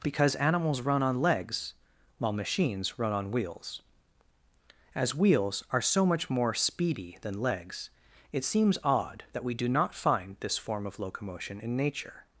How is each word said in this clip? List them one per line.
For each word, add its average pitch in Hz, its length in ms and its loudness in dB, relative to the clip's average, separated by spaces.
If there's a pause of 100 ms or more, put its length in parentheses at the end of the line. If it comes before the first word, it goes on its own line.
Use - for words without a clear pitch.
Because 143 320 2
animals 151 460 2
run 139 220 2
on 127 180 2
legs, 117 520 0 (440)
while 110 160 0
machines 104 640 -2
run 113 140 0
on 101 200 0
wheels. 104 500 -4 (1120)
As 131 200 0
wheels 139 540 4
are 123 120 2
so 190 240 2
much 170 240 2
more 120 260 2
speedy 117 680 -2
than 101 200 -4
legs, 95 500 -4 (400)
it 131 120 -2
seems 214 400 4
odd 127 500 0
that 123 100 -4
we 123 100 -2
do 120 160 -2
not 147 240 2
find 98 460 0
this - 180 -2
form 104 300 -4
of 98 120 -8
locomotion 98 600 -8
in 117 180 -4
nature. - 480 -4 (160)